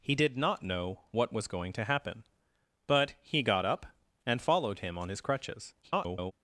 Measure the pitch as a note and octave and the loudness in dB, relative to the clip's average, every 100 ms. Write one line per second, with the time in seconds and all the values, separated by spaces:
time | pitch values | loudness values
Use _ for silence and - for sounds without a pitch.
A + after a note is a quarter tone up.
0 | - C#3 D3+ B2+ D#3+ G#3+ F#2 F2+ F2+ F#2+ | 0 2 2 4 0 0 -2 -2 -2 -6
1 | _ A2 A#2+ A2 - G#2 G#2+ A2+ G#2+ C#3+ | _ 0 0 0 -4 -6 -6 -4 -2 -2
2 | - A2 - _ _ _ _ _ - C#3+ | -2 -12 -16 _ _ _ _ _ 2 4
3 | C#3 - - D#3 A2+ F#2+ F#2+ D3 - _ | 4 -4 -2 2 4 4 2 -2 -6 _
4 | _ _ - A#2+ - F3 A#2+ G2 F2+ F2 | _ _ -2 0 4 2 2 -4 -6 -6
5 | F2 G2 - C3+ - - - _ - F#3+ | -6 -4 -2 -2 -4 -12 -14 _ -4 -2
6 | E3 F#2 F2+ - | -2 -4 -6 -8